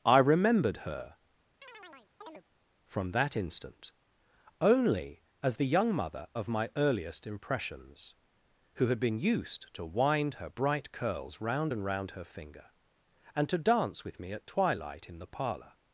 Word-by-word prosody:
I - - +10
remembered 170 - +6
her, - - -9 1.7
from 95 -4 -4
that 135 +5 +1
instant, 90 -7 -7 0.7
only 190 - +4 0.2
as 130 -5 +1
the 140 - +2
young 195 - +4
mother 155 - -4
of 115 -1 -5
my 110 0 -1
earliest 145 -8 0
impressions, 70 -9 -7 0.6
who 130 - +3
had 125 -1 +1
been 115 -3 0
used 225 +3 -1
to 85 - -8
wind 140 - +2
her - - -10
bright 140 +3 -1
curls - - -5
round 130 +5 -1
and 105 -5 -3
round 95 -1 -3
her 90 -3 -11
finger, 75 -2 -16 0.7
and 150 0 +1
to 180 - +1
dance 225 +6 +2
with - - -12
me - - -9
at - - -10
twilight - - -1
in 85 -2 -15
the 90 - -13
parlour. - - -6
125 Hz, 145 wpm, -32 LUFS, 100-150 Hz, 1.7 s, I